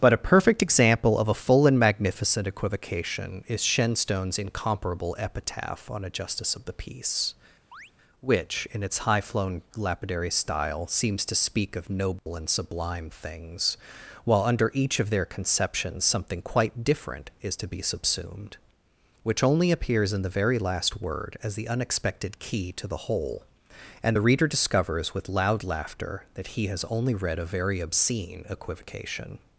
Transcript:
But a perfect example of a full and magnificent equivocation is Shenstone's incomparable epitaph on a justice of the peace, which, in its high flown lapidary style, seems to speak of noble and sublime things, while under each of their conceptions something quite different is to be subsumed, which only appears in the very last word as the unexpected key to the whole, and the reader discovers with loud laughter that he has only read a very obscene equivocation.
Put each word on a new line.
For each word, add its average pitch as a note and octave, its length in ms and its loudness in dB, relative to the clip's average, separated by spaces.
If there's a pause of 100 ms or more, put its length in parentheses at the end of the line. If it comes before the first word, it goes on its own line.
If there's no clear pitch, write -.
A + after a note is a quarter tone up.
But B2 120 8
a - 160 0
perfect G3 340 8
example A2+ 560 6
of G#2+ 100 2
a G#2 60 4
full C#3 320 6
and C3+ 100 8
magnificent G#2 720 2
equivocation F#2 1000 -6
is A2+ 140 -2
Shenstone's G#2 760 0
incomparable F#2+ 800 -2
epitaph - 720 -6
on G#2 120 -6
a F#2 60 -6
justice - 460 -4
of - 100 -16
the - 80 -6
peace, - 600 -6 (880)
which, A2 500 0
in G#2 100 -4
its - 180 -4
high G#2+ 200 4
flown F#2+ 420 -2 (140)
lapidary F2+ 560 -2
style, D2+ 560 -2
seems G2+ 380 0
to G#2+ 100 -4
speak - 400 -2
of F2+ 160 -6
noble F#2+ 420 -2
and D#2+ 160 -6
sublime E2+ 580 -4
things, E2 720 -6 (460)
while G#2 180 4
under A2+ 320 2
each C3+ 240 2
of G#2+ 140 0
their F#2+ 140 2
conceptions - 760 -2
something F2+ 380 0
quite A#2 420 0
different D2+ 460 -2 (100)
is F#2+ 180 -6
to G2 100 -6
be F2 120 -6
subsumed, - 760 -4 (640)
which A2 220 2
only E3 260 6
appears A2 420 2
in G2 120 0
the F#2 60 -2
very G#2+ 280 2
last F#2 420 -2
word D#2 440 -6
as G#2+ 100 -4
the A2+ 140 -6
unexpected A2+ 720 -4
key F2+ 320 -4
to - 160 -8
the E2 180 -6
whole, D2 380 -2 (580)
and A2 160 2
the G#2 60 4
reader C3 260 6
discovers F2+ 680 0
with - 140 -6
loud G2 380 0
laughter E2 580 -6 (120)
that - 200 -10
he G#2+ 120 -2
has F#2 180 -4
only A#2 280 0
read F2+ 260 -2
a E2+ 60 -4
very F#2 360 -2
obscene F2 680 -2
equivocation. - 920 -10 (180)